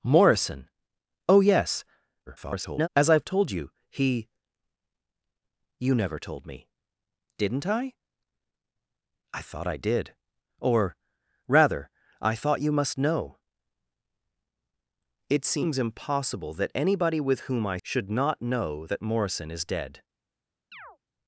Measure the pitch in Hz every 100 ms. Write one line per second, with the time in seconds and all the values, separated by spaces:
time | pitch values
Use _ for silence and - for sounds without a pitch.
0 | 117 151 196 110 - 67 - _ _ _
1 | _ _ - 196 196 175 85 - - _
2 | _ _ - - 71 90 - 73 165 -
3 | 147 156 - 185 170 92 71 _ _ -
4 | 135 123 - _ _ _ _ _ _ _
5 | _ _ _ _ _ _ _ _ 127 127
6 | 95 87 - 71 69 67 _ _ _ _
7 | _ _ _ - 101 131 175 226 262 _
8 | _ _ _ _ _ _ _ _ _ _
9 | _ _ _ - - 76 85 73 104 117
10 | 82 _ _ _ _ _ 131 117 92 -
11 | _ _ _ _ - 139 143 76 69 _
12 | _ _ 110 110 147 147 151 147 143 -
13 | 143 160 73 - _ _ _ _ _ _
14 | _ _ _ _ _ _ _ _ _ _
15 | _ _ _ 143 - 151 165 131 117 -
16 | - 139 131 95 78 80 98 - 165 196
17 | 170 160 135 131 - 123 104 92 - 131
18 | 98 110 143 - 120 123 82 76 82 -
19 | 110 113 101 - 80 82 - 90 69 67
20 | _ _ _ _ _ _ _ 1077 523 392
21 | _ _